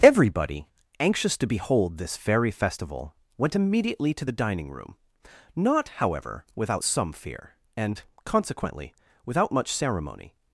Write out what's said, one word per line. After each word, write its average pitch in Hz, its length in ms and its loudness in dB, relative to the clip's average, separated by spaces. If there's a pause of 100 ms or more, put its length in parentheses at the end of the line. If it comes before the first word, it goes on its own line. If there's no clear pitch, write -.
Everybody, 92 640 6 (320)
anxious 190 380 0
to - 80 0
behold 98 540 0
this 87 180 -6
fairy 113 320 2
festival, 76 640 -4 (240)
went 151 180 0
immediately 196 600 0
to 151 100 -8
the 131 80 -4
dining 101 400 -4
room, 58 240 -14 (640)
not, 269 400 2
however, 71 480 -4 (100)
without 107 300 -2
some 87 320 -2
fear, - 400 -14 (240)
and, 104 240 -2 (240)
consequently, - 680 -4 (320)
without 160 280 0
much 131 200 0
ceremony. 78 640 -4 (180)